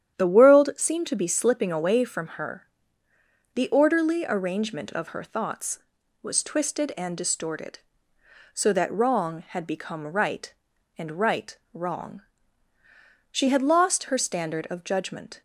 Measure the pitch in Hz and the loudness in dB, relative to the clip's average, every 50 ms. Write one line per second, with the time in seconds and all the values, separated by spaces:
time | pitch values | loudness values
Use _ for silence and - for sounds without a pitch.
0 | _ _ _ - 185 175 180 220 254 277 285 285 285 285 - - - - 320 339 | _ _ _ -2 0 6 8 10 12 12 12 10 8 4 -2 -4 -4 -4 -2 -4
1 | 339 - 277 196 180 170 - - - 226 247 233 208 185 165 156 156 180 214 247 | -2 -4 -2 -2 -2 -2 -2 0 2 2 2 2 -2 -2 -2 -2 0 2 2 2
2 | 247 233 - 180 165 165 - - 156 139 - - _ _ _ _ _ _ _ _ | 0 0 -4 -8 -8 -8 -8 -10 -10 -10 -10 -14 _ _ _ _ _ _ _ _
3 | _ _ _ _ _ _ _ _ _ _ _ 240 254 - - 269 294 311 330 330 | _ _ _ _ _ _ _ _ _ _ _ -4 -2 2 4 4 4 4 4 2
4 | 320 311 330 339 330 - 214 196 185 180 180 208 220 220 220 202 202 - - 165 | 0 0 0 -2 -4 -4 -4 -4 -2 -4 -2 -4 -4 -4 -6 -10 -12 -8 -8 -8
5 | 160 - - 151 165 _ _ 220 214 160 - - - - - - _ _ _ _ | -8 -6 -10 -12 -12 _ _ -6 -6 -6 -8 -8 -8 -10 -10 -10 _ _ _ _
6 | _ _ _ _ - - - - - - - 302 294 - - - 294 285 - - | _ _ _ _ -12 -4 -4 -4 -4 -2 -4 -2 -2 -2 -4 -4 -6 -4 -4 -8
7 | 180 180 175 170 180 - - - 170 160 156 - - - - - _ _ _ _ | -8 -8 -6 -6 -4 -4 -4 -4 -6 -8 -8 -8 -10 -14 -16 -18 _ _ _ _
8 | _ _ _ _ _ _ - - - _ _ - - 214 196 185 175 - 175 185 | _ _ _ _ _ _ -20 -20 -20 _ _ 0 0 2 2 2 0 -2 0 0
9 | 233 262 254 214 175 160 165 160 - - - 185 160 160 156 - - - 170 160 | 0 2 2 0 -2 -2 -6 -10 -14 -8 -8 -8 -6 -6 -8 -8 -8 -12 -10 -10
10 | 151 151 165 202 208 156 110 - - - _ _ _ _ _ _ _ _ _ - | -10 -6 -2 -2 -2 -2 -4 -8 -12 -20 _ _ _ _ _ _ _ _ _ -12
11 | 170 156 156 170 214 226 180 123 - - - _ _ _ _ 165 170 180 160 - | -12 -10 -4 -2 -2 0 -2 -2 -6 -12 -20 _ _ _ _ -8 -6 -6 -6 -8
12 | - - 101 202 _ _ _ _ _ _ _ _ _ _ _ _ _ - - - | -10 -14 -16 -18 _ _ _ _ _ _ _ _ _ _ _ _ _ -20 -20 -20
13 | _ _ _ _ _ _ - - 277 262 262 277 262 285 330 339 359 381 - - | _ _ _ _ _ _ -2 0 2 2 2 2 2 4 4 4 4 2 0 -4
14 | - - 269 247 - - - 175 165 160 160 160 156 - 180 175 _ - 202 190 | -2 -4 -2 -2 -2 -4 -4 -6 -4 -4 -6 -6 -6 -8 -10 -10 _ -4 -4 -4
15 | 185 - - - - - - - | -4 -6 -12 -14 -16 -18 -20 -20